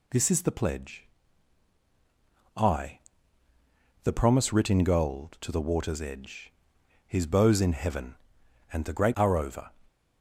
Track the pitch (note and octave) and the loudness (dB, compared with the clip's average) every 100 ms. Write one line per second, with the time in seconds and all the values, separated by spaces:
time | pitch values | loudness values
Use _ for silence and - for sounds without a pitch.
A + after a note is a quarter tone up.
0 | _ B2 - F3 - - F#2 C2+ C2 - | _ -2 0 0 0 -2 -4 -4 -10 -20
1 | _ _ _ _ _ _ _ _ _ _ | _ _ _ _ _ _ _ _ _ _
2 | _ _ _ _ _ - G#2+ D#2+ C#2 - | _ _ _ _ _ 0 0 0 -4 -14
3 | _ _ _ _ _ _ _ _ _ _ | _ _ _ _ _ _ _ _ _ _
4 | - - A#2+ B2+ - G#2 A2 F#2+ F2 E2+ | -4 2 4 4 2 0 4 2 4 2
5 | D2+ C2+ D2+ - - E2 D2+ E2 D#2+ D#2 | 0 -4 -14 -14 -6 -4 -2 -2 -2 -8
6 | D2+ C2+ C2 - - _ _ _ _ _ | -10 -12 -16 -20 -20 _ _ _ _ _
7 | _ F#2+ D#2+ F#2+ A2 G2+ F#2 D2 E2+ C#2+ | _ -4 0 4 4 4 2 0 -4 -6
8 | B1 - _ _ _ _ _ E2 D#2 D#2 | -10 -18 _ _ _ _ _ -8 -6 0
9 | G#2 B2 G#2 F2 C#2 - - _ _ _ | 0 2 2 2 -2 -10 -18 _ _ _
10 | _ _ | _ _